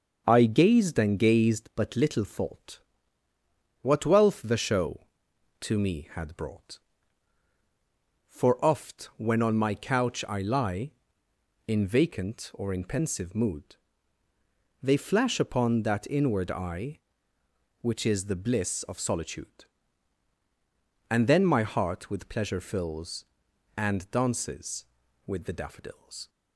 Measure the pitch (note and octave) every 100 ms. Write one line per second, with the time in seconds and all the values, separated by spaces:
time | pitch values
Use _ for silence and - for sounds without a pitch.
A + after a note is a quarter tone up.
0 | _ _ - A#2+ A#2 A2+ F3+ A#3+ F#3+ -
1 | G#2+ G2 A2 A2+ A2+ G#2+ - - G#2 A2+
2 | D3+ - G2+ - F#2 - - - _ _
3 | _ _ _ _ _ _ _ _ B2 D3
4 | C#3+ G3 G#3 - A2 A#2 - G2+ D#2+ -
5 | _ _ _ _ _ _ - G#2+ G2+ D#2+
6 | D#2+ - D#2+ - D2+ - _ - _ _
7 | _ _ _ _ _ _ _ _ _ _
8 | _ _ _ - B2 - D#3 D3 - -
9 | - - A2 A2+ A2+ A2 G#2+ G#2 - C3
10 | B2 - - G2+ G2 C3+ A2 F2+ C#3+ _
11 | _ _ _ _ _ _ - G#2+ G2 A#2+
12 | E3+ - F#2+ A2+ - - G2 F#2 F2+ B2+
13 | D#3+ - F2+ G#2 A#2 D2+ _ - _ _
14 | _ _ _ _ _ _ _ _ C3 C#3
15 | - G3+ B3+ - C#3 B2+ A#2+ A#2 G#2+ G2+
16 | - C#3+ C#3+ G2+ F2+ - F2+ F2 B2+ D3+
17 | _ _ _ _ _ _ _ _ A#2+ A2
18 | A#2 G2+ G2 F#2 G#2 B2 F2+ - - F#2
19 | - F2+ D#2+ - - _ _ _ _ _
20 | _ _ _ _ _ _ _ _ _ _
21 | _ A#2 A2+ D#3+ F#3+ C3 G#2+ - F2+ F#2
22 | - G2+ - A#2 G#2 F#2 - G2+ E2 D#2
23 | F2 - _ _ _ _ _ - G#2 G2
24 | - A#2+ B2+ A#2 - - - - _ _
25 | _ _ - F#2+ - E2 D2 - - -
26 | _ - - _ _